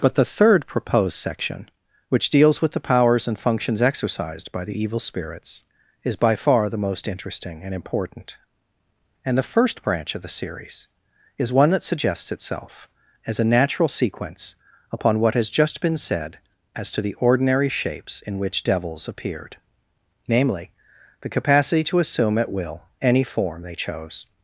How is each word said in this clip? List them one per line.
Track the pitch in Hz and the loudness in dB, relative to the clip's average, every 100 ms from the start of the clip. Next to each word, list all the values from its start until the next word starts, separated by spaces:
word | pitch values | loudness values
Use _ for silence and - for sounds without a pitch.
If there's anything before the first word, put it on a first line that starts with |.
But | 165 | 4
the | - | 2
third | 123 - 220 185 | 0 4 4 4
proposed | - 113 - 117 95 | 2 -8 0 2 2
section, | - - 76 - 92 - _ _ _ _ | -2 -4 -6 -8 -8 -14 _ _ _ _
which | 131 - | 0 4
deals | 143 151 147 | 6 6 4
with | 156 | -2
the | 143 | -2
powers | - 123 120 120 - | 2 4 4 4 0
and | 107 | -2
functions | 123 113 - 107 | -2 0 -2 2
exercised | 123 - 98 - 80 80 - | 0 0 -2 -2 -4 -8 -10
by | 92 | -8
the | 92 104 | -6 -4
evil | 107 113 | -4 -2
spirits, | - 95 80 85 - - _ _ _ _ | -4 -4 -8 -8 -6 -6 _ _ _ _
is | 131 | -6
by | 104 117 | 0 2
far | 110 - 123 107 | 2 2 2 0
the | 107 | -2
most | 98 95 - | -4 -4 -6
interesting | 95 95 - 90 80 | -8 -6 -8 -8 -10
and | 95 | -8
important; | 95 - 113 92 - - - _ _ _ _ _ _ _ _ | -8 -4 -4 -4 -10 -18 -20 _ _ _ _ _ _ _ _
and | 135 123 | -2 0
the | - | 2
first | 226 247 - | 2 2 0
branch | - 87 78 | -2 -2 -4
of | 90 | -8
the | 87 | -4
series | - 87 82 - - - _ _ _ _ - | -4 -4 -10 -10 -10 -10 _ _ _ _ -6
is | 117 | 0
one | 127 151 | 4 4
that | 185 | 4
suggests | - 156 110 85 - | -2 -2 0 0 -2
itself | 95 - - - - - _ _ _ - | -2 -2 -4 -8 -20 -20 _ _ _ -4
as | 113 | 0
a | |
natural | 113 120 139 - 160 | 4 4 2 2 0
sequence | - 113 - 85 87 - - _ _ _ | 2 0 -2 -12 -2 -4 -4 _ _ _
upon | - 117 110 | 0 2 4
what | 110 | 2
has | 120 110 | 2 0
just | - 156 - | 2 0 0
been | 170 160 | -2 0
said | - 87 78 - _ _ _ | 0 -2 -4 -14 _ _ _
as | - 104 | -6 -4
to | - | -2
the | 101 | -4
ordinary | - 123 127 131 131 139 | 2 2 4 2 2 0
shapes | - - 76 - - | -2 -4 -6 -4 -4
in | - 98 | -2 -4
which | 98 - | -2 -2
devils | - 92 87 78 - | 0 0 -2 -6 -8
appeared, | - 104 78 - - _ _ _ _ _ _ - | -6 -8 -8 -12 -20 _ _ _ _ _ _ 0
namely, | 120 135 90 87 _ _ _ _ _ | 2 2 -2 -8 _ _ _ _ _
the | 107 | -4
capacity | - - 143 143 165 | -2 4 4 4 0
to | 156 175 | 2 0
assume | 170 - 110 107 | 0 2 2 2
at | 117 | 0
will | 98 85 78 _ _ | -4 -4 -8 _ _
any | 131 127 | 2 2
form | 131 - 92 82 | 2 -2 -4 -6
they | 87 82 | -10 -8
chose. | - 80 80 - - _ | -6 -6 -10 -12 -14 _